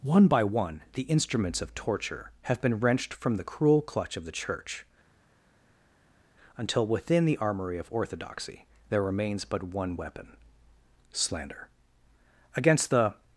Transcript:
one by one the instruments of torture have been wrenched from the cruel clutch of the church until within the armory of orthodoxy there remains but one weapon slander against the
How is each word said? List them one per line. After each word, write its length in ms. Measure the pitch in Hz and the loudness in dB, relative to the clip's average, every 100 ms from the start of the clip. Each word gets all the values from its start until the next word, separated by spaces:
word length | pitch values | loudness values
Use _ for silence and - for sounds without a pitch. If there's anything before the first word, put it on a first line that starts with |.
one 240 | 131 185 190 | 6 8 8
by 160 | 131 | 8
one 380 | 104 113 87 78 - | 2 0 -2 -6 -10
the 100 | - | -8
instruments 580 | 131 156 - 117 92 - | 0 2 2 0 -2 -4
of 140 | - | -6
torture 560 | - - 101 - - - - | -6 -4 -4 -4 -10 -14 -14
have 160 | - 123 | -4 0
been 200 | 131 110 | 0 2
wrenched 340 | 120 127 - | 2 2 -2
from 240 | - 131 104 | -6 -4 -2
the 60 | |
cruel 400 | - - 151 151 | -6 0 4 4
clutch 340 | 151 110 87 - | 2 -6 -6 -8
of 80 | |
the 60 | 82 | -10
church 520 | - - 92 - - - _ _ _ _ _ _ _ _ _ _ _ _ _ _ _ - - | -8 -6 -8 -8 -14 -14 _ _ _ _ _ _ _ _ _ _ _ _ _ _ _ -20 -8
until 300 | 113 127 107 | -2 0 2
within 400 | 110 - 170 165 | 0 2 2 2
the 100 | - | 0
armory 400 | 107 101 92 87 | -2 -2 -4 -6
of 160 | - | -4
orthodoxy 760 | 113 98 85 - - - - _ - - | -4 -4 -6 -12 -12 -14 -14 _ -20 -2
there 140 | 104 | 0
remains 420 | 95 98 107 101 | 0 -2 -2 -4
but 180 | - 101 | -4 -6
one 360 | 90 95 92 87 | -4 -6 -4 -6
weapon 420 | 78 - - - - _ - _ _ _ _ | -8 -12 -18 -20 -20 _ -20 _ _ _ _
slander 580 | - - 82 69 - - _ _ _ _ _ _ _ _ - | -6 -4 -4 -10 -14 -18 _ _ _ _ _ _ _ _ 2
against 360 | 143 156 - | 4 4 4
the 240 | 127 107 - _ | 4 4 0 _